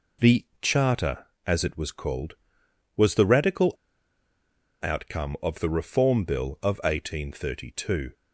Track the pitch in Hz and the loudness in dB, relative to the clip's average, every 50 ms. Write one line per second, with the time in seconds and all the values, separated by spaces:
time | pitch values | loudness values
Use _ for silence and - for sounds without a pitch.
0 | _ _ _ _ 120 120 120 - - _ _ _ - - - 143 135 131 123 - | _ _ _ _ 6 6 6 6 0 _ _ _ -4 0 0 2 2 2 0 0
1 | 87 71 64 - - _ _ _ _ 90 87 82 - 85 - 82 78 - - - | -2 -4 -4 -6 -12 _ _ _ _ -2 0 0 0 -4 -4 -6 -8 -8 -8 -8
2 | - 76 65 64 73 80 - _ _ _ _ _ _ _ _ _ _ _ _ - | -6 -6 -4 -4 -8 -10 -12 _ _ _ _ _ _ _ _ _ _ _ _ 4
3 | 107 104 - - 101 95 117 139 151 196 - - 180 180 - _ _ _ _ _ | 4 4 6 4 6 6 6 4 4 0 0 2 0 0 0 _ _ _ _ _
4 | _ _ _ _ _ _ _ _ _ _ _ _ _ _ _ _ - 82 78 - | _ _ _ _ _ _ _ _ _ _ _ _ _ _ _ _ -6 -4 -4 -6
5 | - _ - 82 76 71 71 - - 85 78 - - 80 80 82 78 - - 131 | -6 _ -8 -6 -6 -6 -6 -4 -6 -6 -4 -2 -4 -2 -2 -2 -4 -2 0 0
6 | 127 135 127 113 92 78 71 65 65 69 69 _ - 101 101 - - 80 78 76 | 2 2 2 0 0 -2 -4 -4 -4 -6 -8 _ -4 -4 -4 0 -2 -2 -2 -2
7 | - - - 78 71 71 - - - 69 64 - - 60 _ - - - 98 78 | -6 -8 -8 -8 -8 -8 -10 -8 -8 -8 -8 -8 -12 -12 _ -10 -4 -4 -4 -4
8 | 67 64 - _ _ _ | -4 -8 -12 _ _ _